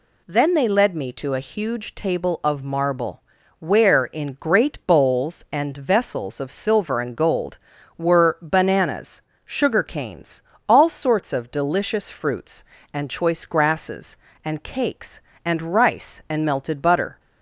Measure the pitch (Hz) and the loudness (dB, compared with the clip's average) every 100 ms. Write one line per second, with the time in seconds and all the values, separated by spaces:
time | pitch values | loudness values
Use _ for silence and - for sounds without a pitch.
0 | _ _ - 185 320 339 240 202 202 170 | _ _ -2 2 4 4 2 4 4 2
1 | 127 123 143 131 - - 214 233 - - | -6 -4 -2 -2 -4 -6 -4 -6 -8 -6
2 | 202 175 180 175 151 143 139 139 139 127 | -2 0 -2 0 -2 -2 -4 -2 -2 -2
3 | 117 - _ _ _ _ 160 208 214 143 | -6 -8 _ _ _ _ 0 4 6 4
4 | 123 156 147 131 156 190 285 - - 160 | 2 -4 -6 -6 2 2 2 -2 2 4
5 | 135 123 147 - - 147 143 139 139 202 | 4 2 -2 -6 -8 -6 -4 -6 0 0
6 | 247 131 98 - 131 - - 220 170 123 | 0 -4 -6 -6 -4 0 2 2 2 -4
7 | 120 120 160 123 73 - _ - _ - | -4 0 0 0 -4 -10 _ -20 _ -6
8 | 170 175 170 - 160 190 185 196 165 90 | 2 4 4 0 0 2 4 2 0 -4
9 | - - _ _ _ - 285 226 - 156 | -8 -10 _ _ _ 0 2 0 -2 -8
10 | 120 80 - - _ _ - 240 330 - | -8 -10 -8 -8 _ _ 4 6 6 2
11 | 262 226 - 127 120 147 143 180 202 208 | 0 0 0 -6 -4 -4 0 -2 -2 -2
12 | - - 151 113 - - - - _ 143 | -4 -4 -4 -4 -6 -8 -8 -20 _ -8
13 | 143 - 170 165 - 160 151 160 - 98 | -6 0 0 0 -2 2 2 2 -2 -4
14 | - - _ _ 156 156 - 262 226 - | -8 -10 _ _ -8 -8 -8 -4 -4 -4
15 | - - _ _ 170 165 165 196 233 101 | -8 -8 _ _ -4 -4 0 2 2 2
16 | - - - 151 156 139 - 147 165 170 | -2 -2 -4 -2 0 -2 -2 0 2 2
17 | - - _ _ | 0 -10 _ _